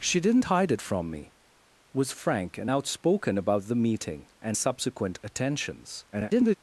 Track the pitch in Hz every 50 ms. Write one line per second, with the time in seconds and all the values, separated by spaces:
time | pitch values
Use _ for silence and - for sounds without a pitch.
0 | - - - 180 165 214 233 254 240 - 190 180 196 175 113 104 - - 104 92
1 | 85 82 80 76 71 - _ _ _ _ _ _ _ _ _ _ _ _ - 131
2 | 135 - - - - 170 139 104 90 87 - - 101 113 131 139 - - - -
3 | - 160 196 202 - 123 101 101 90 104 101 104 95 104 120 120 113 117 110 107
4 | - - 78 69 65 _ _ _ - 110 107 - - 135 123 - - 127 - -
5 | 107 95 87 - - 104 _ - 127 135 147 139 - - 76 - - - - -
6 | - _ - 104 - - 208 247 233 226 196 _